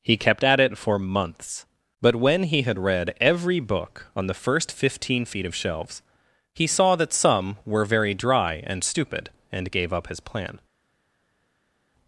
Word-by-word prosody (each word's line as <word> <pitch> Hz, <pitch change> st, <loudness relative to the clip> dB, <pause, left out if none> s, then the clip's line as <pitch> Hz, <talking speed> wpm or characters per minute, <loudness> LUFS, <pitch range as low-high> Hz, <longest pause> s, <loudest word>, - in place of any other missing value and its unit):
He 115 Hz, -, +3 dB
kept 110 Hz, +4 st, +2 dB
at 135 Hz, 0 st, +6 dB
it 135 Hz, -1 st, +4 dB
for 105 Hz, -2 st, 0 dB
months! 95 Hz, -2 st, -5 dB, 0.4 s
But 120 Hz, 0 st, +5 dB
when 140 Hz, +10 st, +3 dB
he 155 Hz, -5 st, +2 dB
had 115 Hz, -6 st, -2 dB
read 95 Hz, -2 st, -1 dB
every 175 Hz, +1 st, +3 dB
book 110 Hz, -8 st, -6 dB
on 95 Hz, -1 st, -4 dB
the 95 Hz, -, -2 dB
first 130 Hz, -, -1 dB
fifteen 130 Hz, -2 st, -1 dB
feet 100 Hz, -4 st, -6 dB
of 90 Hz, -, -7 dB
shelves, -, -, -6 dB, 0.5 s
he 165 Hz, -, +1 dB
saw 185 Hz, +4 st, +5 dB
that 165 Hz, -3 st, -1 dB
some 100 Hz, -2 st, +3 dB
were 110 Hz, 0 st, 0 dB
very 110 Hz, -1 st, +2 dB
dry 100 Hz, -6 st, 0 dB
and 95 Hz, -2 st, -6 dB
stupid -, -, -2 dB, 0.2 s
and 95 Hz, 0 st, -7 dB
gave 90 Hz, -2 st, -1 dB
up 85 Hz, -1 st, -4 dB
his -, -, -10 dB
plan. -, -, -9 dB
110 Hz, 170 wpm, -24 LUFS, 95-135 Hz, 0.5 s, at